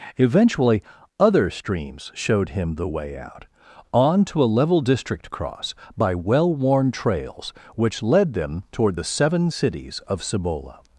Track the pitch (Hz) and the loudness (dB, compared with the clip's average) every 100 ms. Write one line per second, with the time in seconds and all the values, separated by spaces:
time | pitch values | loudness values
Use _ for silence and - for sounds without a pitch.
0 | - - 127 156 233 - 123 107 - - | -14 0 4 6 4 4 2 2 -2 -20
1 | _ - 208 190 90 - - 90 71 65 | _ 2 4 4 0 -4 -6 -6 -6 -12
2 | - - - 107 95 104 85 80 90 78 | -16 -8 0 0 0 -4 -4 -4 -6 -6
3 | 73 67 - - - _ _ - _ 117 | -8 -12 -14 -18 -20 _ _ -20 _ 2
4 | 139 190 190 160 120 110 156 175 123 127 | 4 2 2 2 2 2 2 2 2 0
5 | - 92 - - 78 - - - - - | -2 -8 -8 -8 -8 -8 -12 -12 -16 -2
6 | 98 90 85 135 175 151 131 135 135 - | 0 0 0 2 2 0 2 2 2 0
7 | 127 85 65 - - - - - 113 - | -2 -2 -6 -12 -16 -18 -14 -2 -2 0
8 | 110 175 185 98 76 80 - - 107 85 | 2 2 2 -2 -4 -6 -8 0 0 0
9 | - - 147 170 175 - 131 - 67 - | -6 0 0 2 0 0 -2 -4 -12 -14
10 | - 95 - 107 87 78 65 - _ | -6 -6 -4 -4 -2 -6 -10 -20 _